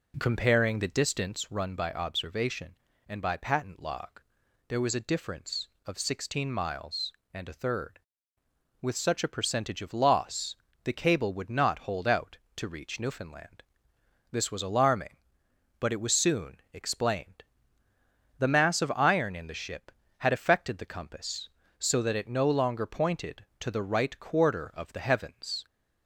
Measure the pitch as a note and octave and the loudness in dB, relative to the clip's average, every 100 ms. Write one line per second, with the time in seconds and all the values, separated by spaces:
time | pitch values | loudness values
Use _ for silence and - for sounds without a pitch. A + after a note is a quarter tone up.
0 | _ - B2 A2+ A#2+ A#2 A2+ A2 G2+ - | _ -4 -2 2 4 6 4 2 0 2
1 | C#3+ - F#2+ - - G#2 F#2 F2+ E2+ - | 0 0 -4 -6 -6 -4 -4 -2 -4 -4
2 | E2+ - E2 G#2+ B2 - E2 - _ _ | -4 -4 -6 -2 -2 -4 -12 -18 _ _
3 | - G#2 F#2+ F2 - C#3+ G2 - D#2 C2 | -12 -4 -2 -2 -2 -2 -2 -10 -8 -8
4 | - - _ _ _ _ _ A#2+ B2 B2 | -10 -18 _ _ _ _ _ -2 0 -2
5 | - E3 - E2+ - - - _ - G2 | -2 -4 -4 -10 -8 -10 -10 _ -12 -6
6 | - C3+ - C#3+ C#3 A#2 E2+ C#2 - - | -4 -4 -4 -4 -2 -2 -2 -4 -8 -8
7 | - _ _ F#2+ F2 E2 B2+ A#2 - - | -8 _ _ -12 -10 -6 -2 -2 -4 -14
8 | _ _ _ _ _ _ _ _ B2+ - | _ _ _ _ _ _ _ _ -4 0
9 | - F3 - - - A#2+ A2 G2 F#2+ A2+ | 0 0 -2 -2 -2 -2 -4 -8 -6 2
10 | C#3 A2 - - - - _ _ - - | 6 6 2 -8 -8 -12 _ _ -6 0
11 | E3+ E3 G#2+ F#2+ F#2+ B2 C3+ D#2+ - F#2+ | 2 4 2 -2 -4 2 2 0 -4 -2
12 | F#2 A2+ - - _ - G#2 D#2+ - - | 2 2 0 -20 _ -10 -8 -8 -10 -6
13 | B2+ - E2+ D2 D#2 - _ _ _ _ | -6 -6 -14 -14 -18 -20 _ _ _ _
14 | _ _ _ A#2+ - G2+ F#2+ A2 C3+ A#2 | _ _ _ -4 -2 -4 0 4 4 4
15 | D2+ _ _ _ _ _ _ _ A#2 A2+ | -4 _ _ _ _ _ _ _ -2 0
16 | A#2 - E3+ C3+ C#2 C2 _ - - - | 0 4 4 2 -4 -16 _ -12 -8 0
17 | A#2 G2 - - - _ _ _ _ _ | 0 0 -6 -20 -20 _ _ _ _ _
18 | _ _ _ _ C3 D3 D#3+ E3 D3 B2 | _ _ _ _ 4 6 4 2 0 4
19 | D3 F#3+ A2 F2 E2 - - D#2+ - _ | 4 4 0 -4 -8 -10 -8 -10 -12 _
20 | _ _ C3 B2 - F3+ - F#2+ F#2 - | _ _ 2 2 4 4 2 -8 -8 -10
21 | D#2+ - - - - _ _ _ - B2+ | -12 -12 -10 -10 -14 _ _ _ 2 2
22 | A#2 A2 A2 B2 C#3+ C#3+ B2+ A#2 A2 - | 4 0 0 2 4 4 2 0 -4 0
23 | D#3+ F3 D#2+ - - _ - G#2+ G2 G#2+ | 0 0 -6 -10 -20 _ -4 -2 2 2
24 | C3+ - - D#3 D#3+ G2 D2 - - - | 2 -4 -2 4 4 4 -8 -10 -8 -6
25 | C3 B2+ E2 _ - - - _ _ _ | 2 2 0 _ -8 -8 -10 _ _ _